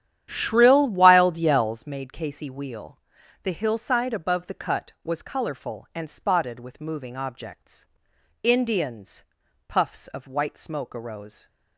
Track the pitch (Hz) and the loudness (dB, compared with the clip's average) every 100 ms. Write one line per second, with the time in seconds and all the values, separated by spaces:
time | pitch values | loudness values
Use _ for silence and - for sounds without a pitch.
0 | _ _ _ - - 226 240 277 277 185 | _ _ _ -6 0 6 8 8 4 8
1 | 185 185 180 165 160 139 110 113 - 139 | 10 10 6 2 4 4 2 -4 -8 -10
2 | 135 - 156 139 147 131 139 113 80 - | -10 -8 -6 -6 -8 -8 -8 -8 -12 -18
3 | _ _ _ _ - 175 220 226 - 240 | _ _ _ _ -8 -4 -2 -2 -2 -2
4 | 254 214 160 180 - - - 127 - _ | -2 -4 -2 -4 -4 -10 -4 -4 -4 _
5 | - 170 - 269 208 135 127 107 - 165 | -6 -6 -4 -4 -4 -6 -10 -10 -12 -10
6 | 160 - - 180 139 117 123 - 151 156 | -6 -4 0 0 0 -8 -14 -12 -8 -8
7 | 127 127 135 127 107 90 - - - _ | -8 -8 -8 -8 -14 -14 -14 -14 -14 _
8 | _ _ _ _ 226 247 233 208 139 113 | _ _ _ _ 0 0 0 -2 -4 -6
9 | 98 - _ _ _ _ _ - - - | -10 -10 _ _ _ _ _ -2 -2 -4
10 | - 139 131 135 151 - - 156 127 120 | -8 -10 -6 -4 -4 -6 -8 -8 -8 -10
11 | 117 107 104 - - _ _ | -10 -12 -10 -14 -14 _ _